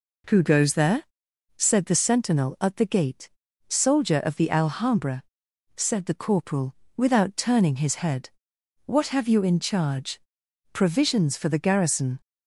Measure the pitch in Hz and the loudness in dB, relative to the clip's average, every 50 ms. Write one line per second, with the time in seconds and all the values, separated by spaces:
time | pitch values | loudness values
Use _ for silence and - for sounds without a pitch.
0 | _ _ _ _ _ - 220 196 156 - 151 147 147 147 - 165 151 156 214 294 | _ _ _ _ _ 2 2 4 4 4 4 4 4 2 2 2 2 2 2 -2
1 | - _ _ _ _ _ _ _ _ _ _ _ - - - 208 170 - 175 - | -4 _ _ _ _ _ _ _ _ _ _ _ -2 2 2 0 2 0 -2 0
2 | - - 233 247 226 - 165 143 131 131 135 _ - 196 - - 233 196 - 196 | 2 0 0 0 0 0 0 0 0 -2 -4 _ -4 -4 -2 -2 -4 0 0 -2
3 | 151 131 131 _ - - _ _ _ _ _ _ _ _ - - - 254 285 302 | -2 -2 -4 _ -20 -20 _ _ _ _ _ _ _ _ -4 -2 2 2 2 2
4 | 240 - 160 143 - - 147 - 165 - - 160 160 151 143 - 214 254 240 180 | 2 2 0 0 0 -2 -2 0 -2 0 2 0 0 0 -2 -2 -2 0 0 0
5 | - 139 131 131 _ _ _ _ _ _ _ _ _ _ _ - - - 233 202 | 0 -2 -6 -6 _ _ _ _ _ _ _ _ _ _ _ -8 -4 -4 -4 -4
6 | 175 - 170 _ - - 208 175 - - 156 139 131 131 _ _ - - _ - | -2 -4 -6 _ -2 0 0 0 -2 -4 -4 -4 -4 -4 _ _ -20 -14 _ -2
7 | 247 254 254 220 185 190 - - - 233 247 233 190 156 135 127 151 143 - - | 0 2 4 2 2 0 -4 -6 -2 0 2 4 4 2 2 0 -2 -4 -2 -2
8 | - 165 139 131 - - _ _ _ _ _ _ _ _ _ _ _ - 214 294 | -4 -4 -4 -4 -8 -14 _ _ _ _ _ _ _ _ _ _ _ -2 -2 -2
9 | 294 - 262 269 226 233 220 214 190 185 175 170 - - 220 185 160 143 139 131 | 0 0 -4 -4 0 2 2 2 2 2 0 0 0 -2 -2 -2 -2 -2 -2 -4
10 | 135 - - _ _ _ _ _ _ _ _ _ _ _ _ - 202 175 160 247 | -8 -10 -14 _ _ _ _ _ _ _ _ _ _ _ _ 0 0 0 2 0
11 | 294 - - 226 165 143 - - - 160 147 151 - 185 196 202 180 151 - - | 0 0 2 0 0 0 -2 -4 -4 -2 -2 0 0 0 2 2 0 0 -2 -2
12 | 135 127 127 131 _ _ _ _ _ | -2 -4 -4 -6 _ _ _ _ _